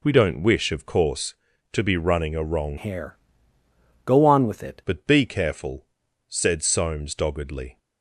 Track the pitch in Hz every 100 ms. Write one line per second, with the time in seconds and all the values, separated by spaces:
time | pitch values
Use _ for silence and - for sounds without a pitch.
0 | 147 139 98 71 98 98 - 78 - 95
1 | 78 65 - _ _ _ _ - 98 90
2 | 82 85 78 80 80 80 73 73 107 92
3 | 73 _ _ _ _ _ _ _ _ _
4 | - 135 151 139 120 - - - - 87
5 | - 147 120 - 80 69 71 69 _ _
6 | _ _ _ - 98 85 - - 82 76
7 | 73 - 78 71 71 69 64 _ _ _